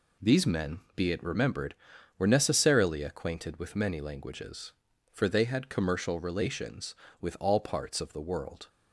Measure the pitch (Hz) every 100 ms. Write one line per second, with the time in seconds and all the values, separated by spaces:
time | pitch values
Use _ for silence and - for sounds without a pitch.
0 | _ _ 101 160 143 80 73 87 _ -
1 | 90 82 85 90 131 - 69 - - -
2 | - _ 95 135 143 147 156 135 92 76
3 | 71 - 87 82 87 78 85 101 104 82
4 | 73 71 65 65 - - - _ _ _
5 | _ - 101 107 120 131 131 - 92 90
6 | - 85 87 87 127 - 57 - - -
7 | - _ 85 - 95 104 - 76 67 -
8 | 78 76 80 87 67 - - _ _